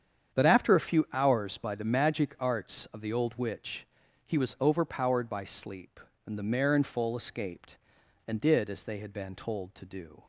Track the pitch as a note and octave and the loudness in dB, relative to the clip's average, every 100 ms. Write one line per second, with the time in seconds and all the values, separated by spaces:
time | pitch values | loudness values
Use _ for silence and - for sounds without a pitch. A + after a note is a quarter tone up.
0 | _ _ _ - D3 G#3 - F3 - E3 | _ _ _ 4 6 6 6 4 4 0
1 | - B2+ C#3 A#2 G2+ - A2+ G#2 A2 B2 | 0 0 2 2 0 -6 -6 -4 0 2
2 | D3+ D#3 C#3+ - B2+ A2+ - - - A2 | 2 0 -4 -2 -2 -2 -4 -6 -6 -8
3 | G#2+ A#2 A#2+ A#2 A#2+ G2 - - - _ | -4 -2 -2 -2 -4 -4 -8 -12 -14 _
4 | _ _ _ D#3 B2+ - C#3+ D3+ E3 - | _ _ _ -2 -2 2 2 2 -2 -2
5 | B2+ B2 A#2 G#2 G2 - G#2+ G2 F2+ - | 0 0 -2 -6 -4 -6 -6 -10 -14 -20
6 | - _ - G#2 G#2 B2 C#3+ D3 C3+ A#2+ | -20 _ -8 -4 -2 2 4 4 2 -2
7 | A#2 A#2+ - - G2 E2+ - - _ _ | -2 -4 -6 -6 -6 -8 -18 -20 _ _
8 | _ _ - A2 D#3 C#3+ G2+ G2 - G#2 | _ _ -6 0 4 4 2 -6 -6 -8
9 | G#2 G2+ F#2+ F#2+ - G#2 F#2+ - F#2+ G2 | -8 -8 -10 -8 -6 -6 -6 -12 -12 -12
10 | D#2+ D2 | -12 -16